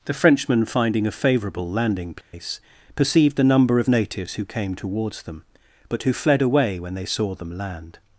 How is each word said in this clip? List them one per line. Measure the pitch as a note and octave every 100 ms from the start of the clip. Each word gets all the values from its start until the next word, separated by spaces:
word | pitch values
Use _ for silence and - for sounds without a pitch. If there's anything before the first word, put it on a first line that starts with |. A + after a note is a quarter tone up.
The | -
Frenchmen | C#3 E3+ C#3 - A#2+
finding | A2 B2+ A#2 A2
a | G#2+
favourable | - C#3 B2+ G#2 F2 F2
landing | G2+ A#2 F#2 F2
place, | E2 _ F2 - - _ _ _
perceived | - C#3 E3 D3 C#3+
a |
number | C3 C3 B2 B2
of | A#2
natives | A#2+ G#2 - F2 -
who |
came | G2 A#2 G2
towards | F#2 G2 G#2 A2 -
them, | - - _ _ _ _ _
but | A#2
who | C3
fled | B2 D#3 C#3
away | C3 C#3+ A#2 F#2
when | F2
they | F#2+ F#2+
saw | - G#2 F#2
them | E2+ F2
land. | G2 E2+ E2 - _